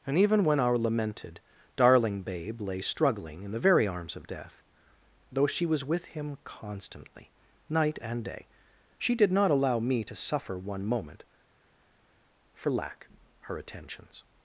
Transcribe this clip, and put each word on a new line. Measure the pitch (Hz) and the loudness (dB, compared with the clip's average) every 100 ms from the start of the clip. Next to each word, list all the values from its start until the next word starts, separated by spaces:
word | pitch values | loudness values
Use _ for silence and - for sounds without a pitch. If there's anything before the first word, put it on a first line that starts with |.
And | - 147 | 0 2
even | 202 208 | 4 4
when | 165 147 | 4 4
our | 123 123 | 4 2
lamented, | 113 113 110 - 87 82 _ _ _ | 2 0 -2 -4 -12 -16 _ _ _
darling | - 127 127 113 101 | 4 8 8 4 -2
babe | 95 90 87 113 | -4 -4 -6 -6
lay | 98 95 | -4 -4
struggling | - - 151 104 80 80 | -4 2 2 0 -8 -8
in | 101 | -6
the | 113 | 0
very | 175 170 104 | 4 4 2
arms | 90 82 | -2 -8
of | 92 | -10
death, | 80 85 - - _ _ _ _ _ _ _ | -10 -12 -12 -20 _ _ _ _ _ _ _
though | 135 139 | 0 0
she | - 170 | 0 0
was | 156 | 0
with | 135 170 - | 0 -4 -4
him | 160 147 139 | -8 -8 -8
constantly, | - - 104 101 - - - - - _ _ _ _ | -14 -10 -8 -8 -8 -12 -16 -20 -20 _ _ _ _
night | 160 151 - | 0 0 -2
and | 113 120 | -6 -4
day, | 104 76 - _ _ _ _ _ | -6 -10 -14 _ _ _ _ _
she | - | -2
did | 233 196 | 4 4
not | 185 196 | 6 4
allow | 139 135 120 | 4 4 2
me | 120 127 | 2 0
to | 110 | 0
suffer | 104 - 147 - 92 | -4 -2 -2 -2 -6
one | 98 98 | -4 -4
moment, | 101 117 76 82 - _ _ _ _ _ _ _ _ _ _ _ _ | 0 -2 -2 -14 -20 _ _ _ _ _ _ _ _ _ _ _ _
for | - 147 | -6 -2
lack | 123 73 - - - _ _ | -2 -4 -12 -20 -20 _ _
her | - 82 | -8 -8
attentions. | - 90 76 - - - _ _ | -8 -14 -12 -14 -14 -20 _ _